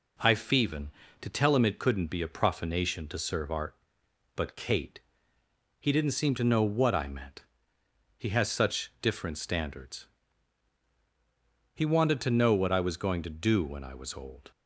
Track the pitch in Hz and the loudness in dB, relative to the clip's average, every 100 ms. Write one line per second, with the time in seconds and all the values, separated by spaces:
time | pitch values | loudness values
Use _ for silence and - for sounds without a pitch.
0 | _ _ 113 110 - 135 104 76 73 - | _ _ 2 2 2 2 2 -4 -8 -12
1 | - _ 110 - 143 139 110 - 131 104 | -20 _ -10 0 4 6 4 2 0 0
2 | 78 87 80 - 101 - 82 87 87 - | -2 -4 -6 0 0 0 -2 -2 -2 -4
3 | 78 82 - 85 76 78 76 _ _ _ | -8 -8 -6 -4 -4 -4 -6 _ _ _
4 | _ _ _ - 82 - - 82 65 - | _ _ _ -6 -6 -6 -2 -2 -2 -16
5 | _ _ _ _ _ _ _ _ 147 143 | _ _ _ _ _ _ _ _ 0 0
6 | 151 127 147 123 120 117 110 104 127 92 | 0 -2 -2 0 2 2 2 2 0 0
7 | 71 69 69 - _ _ _ _ _ _ | -4 -10 -14 -18 _ _ _ _ _ _
8 | _ _ 110 113 104 - 107 - - _ | _ _ 0 2 0 2 2 0 -8 _
9 | 117 - 85 76 - 87 76 69 67 - | -2 -2 -6 -8 -4 -2 -2 -8 -14 -18
10 | - _ _ _ _ _ _ _ _ _ | -18 _ _ _ _ _ _ _ _ _
11 | _ _ _ _ _ _ _ - 156 160 | _ _ _ _ _ _ _ -4 2 4
12 | 156 143 131 120 120 101 92 92 90 82 | 2 2 2 4 6 4 4 2 0 -2
13 | 98 90 82 80 107 107 73 71 65 65 | -2 -2 -4 -2 2 2 0 -6 -10 -12
14 | 67 - 67 65 - _ | -12 -12 -14 -16 -20 _